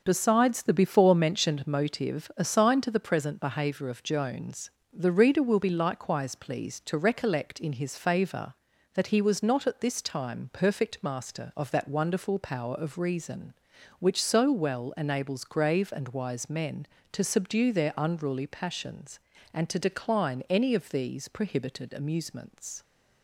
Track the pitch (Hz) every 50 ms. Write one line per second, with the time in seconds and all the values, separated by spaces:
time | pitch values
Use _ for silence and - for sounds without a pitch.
0 | _ 190 180 - - 233 220 226 247 262 233 - - - 165 160 190 - - 214
1 | 190 185 180 170 160 156 190 - - 165 151 143 135 151 143 139 147 147 - -
2 | 139 127 131 147 - - - - 165 - - 220 214 226 254 269 - 247 214 226
3 | - - 175 160 135 147 147 - - 139 120 151 147 147 143 - 143 127 120 -
4 | _ - 151 147 139 127 - - - 120 - - - - _ _ _ _ - -
5 | 165 180 175 185 226 262 277 320 277 240 220 196 202 190 175 170 165 175 - -
6 | - - 170 143 135 127 - _ - - 127 120 - - - - _ - - 151
7 | 156 220 240 - - 226 170 143 - _ - - 226 156 139 117 147 131 - -
8 | - 180 175 180 190 175 - - - 135 - _ _ _ _ _ _ _ _ 190
9 | 185 - 208 214 202 208 202 - - 214 262 277 - 247 - _ - 247 - -
10 | - - - 156 131 120 117 120 127 131 - - 180 202 196 - 226 - - -
11 | - 143 135 131 - - - - 120 - _ - 147 - - 147 - - 139 151
12 | 156 170 180 185 - - 196 190 - - 143 123 120 120 131 - 165 143 - 175
13 | 175 175 180 170 - - 127 - - - - _ _ _ _ - - - - _
14 | 175 185 202 - - - - 220 247 285 285 202 156 143 131 123 120 135 - -
15 | 151 147 143 135 139 139 135 123 - _ - 156 151 151 160 185 202 - - -
16 | 135 120 120 135 127 127 123 120 - - 147 160 160 139 127 - 147 _ _ _
17 | _ _ - - 190 - - 220 185 - - 220 240 247 220 175 151 151 - -
18 | 147 160 175 160 156 139 135 131 139 - - - 180 175 - - - 127 - -
19 | - - - - _ _ _ - - - - 160 165 - - 180 - 190 - -
20 | - - 226 214 180 139 127 127 - _ 185 202 254 269 240 185 - - - 139
21 | 127 123 131 135 - - - - 220 185 - 139 123 131 _ - 127 - - -
22 | 143 147 160 165 151 - - 127 - - _ _ - - - - _ _ _ _
23 | _ _ _ _